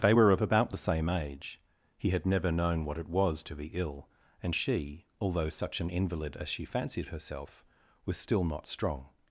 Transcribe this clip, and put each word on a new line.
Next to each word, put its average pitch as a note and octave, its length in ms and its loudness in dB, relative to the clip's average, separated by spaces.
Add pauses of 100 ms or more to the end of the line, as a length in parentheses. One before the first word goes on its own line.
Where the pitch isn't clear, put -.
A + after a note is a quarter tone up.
They G#2 120 6
were A2+ 180 8
of F#2+ 100 6
about G#2+ 300 2
the F#2 80 -4
same D#2+ 300 2
age; D2 520 -4 (380)
he G2 120 2
had F2+ 140 0
never F#2 280 2
known E2+ 320 2
what D2 140 -4
it D#2+ 100 -8
was E2 340 2
to - 140 -10
be D2 180 -6
ill, D2+ 340 -4 (320)
and F2 140 0
she, D#2+ 540 -2 (120)
although E2+ 300 0
such - 320 -4
an E2+ 80 0
invalid E2 480 -2
as E2 120 -6
she - 160 -6
fancied - 420 -4
herself, - 580 -10 (400)
was F2+ 140 -2
still G2 260 0
not D#2 220 -4
strong. C#2 420 -4 (220)